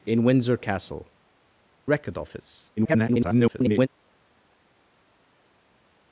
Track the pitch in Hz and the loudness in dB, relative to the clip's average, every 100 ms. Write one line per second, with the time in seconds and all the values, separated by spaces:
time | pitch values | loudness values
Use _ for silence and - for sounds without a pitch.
0 | - 117 117 131 120 120 - 95 - 69 | 0 2 4 2 2 -2 -2 -6 -6 -12
1 | - _ _ _ _ _ _ _ - 147 | -16 _ _ _ _ _ _ _ -4 -4
2 | - 80 78 - - - - - 110 110 | -4 -10 -12 -14 -16 -18 -12 -4 0 2
3 | 110 120 92 120 117 - 120 104 131 _ | 2 0 2 2 2 2 2 2 0 _
4 | _ _ _ _ _ _ _ _ _ _ | _ _ _ _ _ _ _ _ _ _
5 | _ _ _ _ _ _ _ _ _ _ | _ _ _ _ _ _ _ _ _ _
6 | _ | _